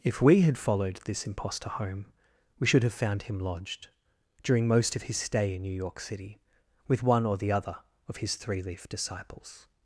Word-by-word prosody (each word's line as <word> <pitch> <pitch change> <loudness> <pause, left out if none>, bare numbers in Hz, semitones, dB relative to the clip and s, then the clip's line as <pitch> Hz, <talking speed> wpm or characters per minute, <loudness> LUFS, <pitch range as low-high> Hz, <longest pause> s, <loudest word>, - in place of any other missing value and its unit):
If 125 - -1
we 155 +10 +9
had 155 -8 +5
followed 100 -5 -1
this - - -4
impostor - - -6
home, 100 -1 -6 0.5
we - - 0
should 140 - +7
have 120 -3 +1
found 100 -3 -2
him 105 -5 -6
lodged, 95 0 -7 0.5
during 120 -3 +3
most 115 0 +4
of - - -5
his - - -4
stay 100 -2 0
in 90 - -8
New 95 0 -6
York 95 -1 -7
city, 100 -1 -10 0.5
with 130 -3 +1
one 120 -2 +5
or 100 -2 0
the 100 +2 -1
other 100 -1 -2 0.3
of - - -10
his - - -2
three 95 -2 -5
leaf 90 -2 -11
disciples. - - -8
100 Hz, 195 wpm, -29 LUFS, 95-120 Hz, 0.5 s, we